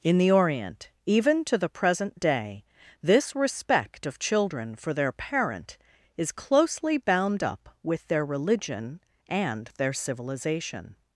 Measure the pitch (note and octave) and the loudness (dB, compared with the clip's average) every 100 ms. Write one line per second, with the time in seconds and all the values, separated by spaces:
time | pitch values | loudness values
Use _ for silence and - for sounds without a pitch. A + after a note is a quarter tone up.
0 | E3 F3+ F#3 F#3+ F3 C3+ F#2+ - - _ | 4 4 6 6 4 0 -6 -10 -20 _
1 | - A3 B3 D#4+ D#4 A3 E3+ - F3+ F3+ | 2 4 4 2 2 0 -2 0 0 0
2 | G3+ - E3 C3+ G#2+ G2+ _ _ - _ | -4 -2 0 0 -4 -12 _ _ -20 _
3 | D3 A3+ - C#4 C#4 - - G#3 G2+ - | 4 4 4 -2 -2 -2 0 0 0 -8
4 | D3 - - G#3+ G3+ C#3+ A2+ A2 - D3 | -8 -6 -2 0 0 -4 -8 -8 -6 -2
5 | C#3 - - C#4 F#3+ F#2+ - - _ _ | -2 -4 -6 -2 -2 -6 -12 -20 _ _
6 | _ - E3 - - C#4 E4 - D#4 D4+ | _ -6 -6 -6 2 4 4 0 -2 0
7 | - F#3 G3 G3+ C3+ F#2+ - _ D#3 E3 | 2 2 2 0 -2 -4 -16 _ -4 -4
8 | - D#3 D3 C#3+ D#3+ A3+ - G#2+ A2+ D#3+ | 0 -2 0 -2 0 0 -2 -8 -8 -12
9 | _ _ _ F#3 F3 A2 A2+ - C3+ C#3 | _ _ _ -2 -2 -4 -8 -2 -2 -2
10 | - B2 B2 C3+ D#3 D#3+ - G#2+ F2 - | -6 -6 -6 -4 -2 -2 -4 -10 -14 -20
11 | _ | _